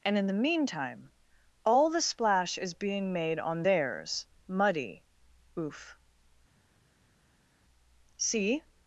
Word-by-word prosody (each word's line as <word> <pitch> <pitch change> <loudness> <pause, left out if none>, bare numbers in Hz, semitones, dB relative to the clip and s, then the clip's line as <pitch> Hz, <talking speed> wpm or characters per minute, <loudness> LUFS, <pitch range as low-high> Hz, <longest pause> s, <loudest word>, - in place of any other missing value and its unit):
And 200 +1 +2
in 200 -1 +1
the 195 - -1
meantime 285 +6 -1 0.5
all 260 +8 +7
the 340 +1 0
splash 200 - +2
is 185 -2 -5
being 200 +1 -3
made 160 -2 -1
on 165 +2 -3
theirs 190 +2 0 0.2
muddy 190 -8 0 0.5
oof. 155 -4 -9 2.2
See?" 230 +7 +1
195 Hz, 100 wpm, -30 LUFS, 175-230 Hz, 2.2 s, all